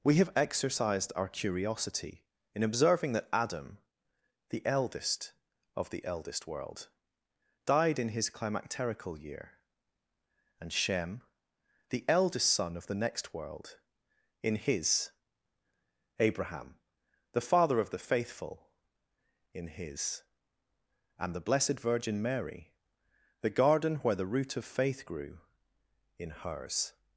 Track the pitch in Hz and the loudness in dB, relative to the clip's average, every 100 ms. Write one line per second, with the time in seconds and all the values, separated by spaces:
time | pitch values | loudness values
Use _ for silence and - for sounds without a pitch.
0 | 143 151 185 - 143 - 135 - 110 98 | 6 6 6 4 2 0 -2 2 2 2
1 | - - 95 - 104 90 101 113 - - | 0 -2 -2 -2 -2 0 -2 -2 -4 -4
2 | 73 - _ _ _ 107 110 117 160 175 | -8 -14 _ _ _ -2 0 6 6 6
3 | 151 113 - 113 117 85 69 101 _ _ | 2 -2 0 0 0 -4 -8 -16 _ _
4 | _ _ _ _ _ 110 117 139 120 - | _ _ _ _ _ -4 0 0 0 -4
5 | - - - _ _ _ _ - 90 - | -4 -4 -6 _ _ _ _ -6 -4 -4
6 | - 85 73 - - 76 67 - - _ | -6 -6 -6 -8 -6 -8 -8 -12 -18 _
7 | _ _ _ _ _ _ - 147 165 143 | _ _ _ _ _ _ 2 4 4 2
8 | 117 113 - - 107 104 - - 123 110 | -2 -2 -4 -4 -2 -2 -4 -4 -2 -2
9 | 92 78 76 69 - _ _ _ _ _ | -6 -8 -10 -10 -12 _ _ _ _ _
10 | _ _ _ _ _ _ 85 - - 92 | _ _ _ _ _ _ -4 -2 0 0
11 | 85 117 _ _ _ _ _ _ _ 123 | -2 -8 _ _ _ _ _ _ _ -4
12 | - 170 185 127 - - 87 85 - 101 | 2 4 4 2 2 2 0 -4 -4 -2
13 | 113 - - 80 73 76 - - _ _ | 0 -2 -8 -8 -8 -10 -12 -20 _ _
14 | _ _ _ _ 113 107 - 104 - - | _ _ _ _ 0 0 2 0 2 0
15 | - _ _ _ _ _ _ _ _ _ | -2 _ _ _ _ _ _ _ _ _
16 | _ - 110 98 87 80 - - _ _ | _ 0 0 2 -6 -8 -10 -20 _ _
17 | _ _ _ 120 - 175 165 120 104 90 | _ _ _ -4 4 4 6 4 2 -4
18 | - 123 117 - 78 80 _ _ _ _ | 0 0 0 -8 -10 -12 _ _ _ _
19 | _ _ _ _ _ 92 85 78 82 71 | _ _ _ _ _ -12 -10 -8 -10 -6
20 | - - _ _ _ _ _ _ _ _ | -6 -6 _ _ _ _ _ _ _ _
21 | _ - 87 87 90 135 - 123 117 117 | _ -8 -6 -4 0 2 2 0 0 0
22 | 113 104 113 131 76 76 78 _ _ _ | 0 -2 0 -2 -4 -10 -18 _ _ _
23 | _ _ _ _ 110 104 135 156 160 151 | _ _ _ _ 0 4 6 6 2 2
24 | 123 95 95 127 135 131 - - 135 131 | 2 2 0 0 -2 -6 -4 0 0 0
25 | - 80 71 80 _ _ _ _ _ _ | -8 -8 -8 -12 _ _ _ _ _ _
26 | _ - 85 78 90 76 65 - - _ | _ -12 -10 -8 -8 -6 -4 -4 -4 _
27 | _ | _